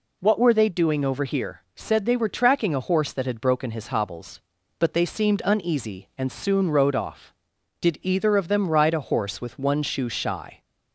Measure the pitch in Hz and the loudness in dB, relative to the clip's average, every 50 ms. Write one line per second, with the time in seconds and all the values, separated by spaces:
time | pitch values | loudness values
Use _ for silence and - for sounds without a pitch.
0 | _ _ _ _ 175 202 214 - 240 247 226 214 220 220 170 175 170 156 151 147 | _ _ _ _ 0 2 2 4 4 4 4 4 2 2 2 2 2 2 2 2
1 | 139 135 131 127 143 127 - 131 107 92 90 - _ _ _ - - - 214 220 | 0 0 0 -2 -4 -2 -2 -4 -4 -4 -8 -14 _ _ _ -18 -4 -2 -2 0
2 | 196 233 247 240 233 202 - - 247 247 277 277 - 185 151 135 123 - 175 156 | 2 0 0 0 -2 -4 -2 2 2 2 2 2 0 -2 -2 -2 0 0 0 0
3 | 151 - - - 123 131 120 110 - 127 127 - - 120 110 117 - - 131 113 | 0 -2 -4 -4 -4 -4 -4 0 2 2 2 2 -2 -6 -6 -8 -6 -2 -2 -2
4 | 107 98 87 82 - - - - _ _ _ _ _ _ _ _ 170 160 - 175 | -2 -2 -6 -14 -14 -16 -20 -20 _ _ _ _ _ _ _ _ -2 0 2 0
5 | 175 170 - - 214 208 208 190 - - 214 214 - 175 160 135 - 110 98 92 | -2 0 0 0 2 2 2 2 2 0 0 0 0 -2 -2 -2 -4 -6 -10 -10
6 | - _ _ - 131 131 - - - 202 196 196 190 170 147 143 139 143 135 117 | -14 _ _ -4 -4 -4 -4 -4 -2 0 2 2 2 2 4 4 2 4 2 -2
7 | 98 80 - - - - _ _ _ _ _ _ _ _ _ _ - 170 151 - | -4 -4 -10 -14 -20 -20 _ _ _ _ _ _ _ _ _ _ -2 -2 -2 0
8 | - 185 185 190 214 214 208 202 175 165 202 208 202 170 156 156 151 160 165 156 | -2 -2 0 2 2 2 2 2 2 0 0 0 0 2 2 4 4 4 2 -2
9 | - - 143 120 101 101 - - 123 120 - - 135 139 143 151 147 - - - | -2 0 0 0 0 -2 -6 -8 -10 -10 -6 -2 0 0 0 0 -2 -2 -2 -4
10 | 127 117 - - - 113 95 85 78 - - _ _ _ _ _ _ _ | -4 -4 -4 -4 -4 -4 -4 -4 -8 -14 -18 _ _ _ _ _ _ _